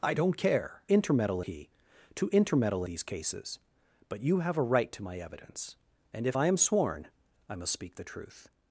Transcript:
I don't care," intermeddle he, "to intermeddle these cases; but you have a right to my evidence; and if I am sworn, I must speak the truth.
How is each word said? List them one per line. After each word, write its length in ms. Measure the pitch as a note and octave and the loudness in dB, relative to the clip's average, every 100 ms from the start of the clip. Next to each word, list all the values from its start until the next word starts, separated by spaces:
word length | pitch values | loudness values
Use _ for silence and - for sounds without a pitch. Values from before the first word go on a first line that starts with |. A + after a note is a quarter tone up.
I 100 | - | 0
don't 240 | - F3+ E3+ | 2 0 2
care," 460 | F#3+ C#3 - - - | 2 2 -2 -14 2
intermeddle 540 | G3+ G3+ C#3 G#2 F#2 | 2 4 2 2 0
he, 260 | F2+ D#2 D2 _ _ - - | -4 -8 -14 _ _ -20 -16
"to 140 | - - | -4 2
intermeddle 540 | G3 G3+ C#3+ A2 F#2+ | 4 4 2 2 0
these 180 | F2+ E2+ | -4 -6
cases; 560 | - F2+ - G2 - - _ _ _ _ _ | -6 -6 -6 -8 -12 -14 _ _ _ _ _
but 120 | G#2 | -4
you 180 | C3+ F#3 | 0 0
have 180 | E3+ D#3+ | 0 0
a 60 | |
right 280 | A#2+ B2 A2+ | 4 2 2
to 100 | - | -8
my 160 | G2 F2+ | -10 -8
evidence; 580 | E2+ - - - - - _ _ _ | -10 -14 -14 -12 -12 -14 _ _ _
and 140 | A2 B2 | -2 0
if 100 | |
I 120 | C3 D#3+ | 2 2
am 120 | F#3 | 4
sworn, 500 | - G#3 C3 D#2 D#2 _ _ _ - | 4 4 2 -2 -12 _ _ _ -12
I 60 | F#2+ | -6
must 160 | F2 | -4
speak 240 | - F2 - | -4 -6 -12
the 80 | |
truth. 440 | F2 - - - - _ _ | -12 -12 -14 -18 -20 _ _